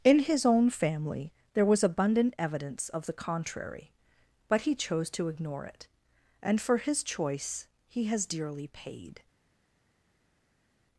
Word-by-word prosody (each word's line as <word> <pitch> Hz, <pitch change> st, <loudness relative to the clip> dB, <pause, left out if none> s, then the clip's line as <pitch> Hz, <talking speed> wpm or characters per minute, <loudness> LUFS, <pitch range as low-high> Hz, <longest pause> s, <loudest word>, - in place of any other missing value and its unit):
In 270 Hz, +3 st, +10 dB
his 285 Hz, -3 st, +3 dB
own 235 Hz, +1 st, +7 dB
family 155 Hz, -, -3 dB, 0.2 s
there 210 Hz, -2 st, +4 dB
was 210 Hz, 0 st, +5 dB
abundant 215 Hz, +7 st, +3 dB
evidence 150 Hz, -5 st, -4 dB
of 160 Hz, -1 st, -7 dB
the 165 Hz, -, -4 dB
contrary, 165 Hz, 0 st, -7 dB, 0.6 s
but 215 Hz, 0 st, +3 dB
he 300 Hz, -, +1 dB
chose 165 Hz, -9 st, -2 dB
to 175 Hz, -1 st, -3 dB
ignore 155 Hz, -3 st, -7 dB
it, -, -, -17 dB, 0.5 s
and 210 Hz, +3 st, +1 dB
for 245 Hz, +1 st, +3 dB
his 290 Hz, +4 st, 0 dB
choice 145 Hz, -4 st, -4 dB, 0.2 s
he 240 Hz, -2 st, -3 dB
has 215 Hz, -3 st, 0 dB
dearly 150 Hz, -4 st, -6 dB
paid. -, -, -15 dB
180 Hz, 135 wpm, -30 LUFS, 155-235 Hz, 0.6 s, In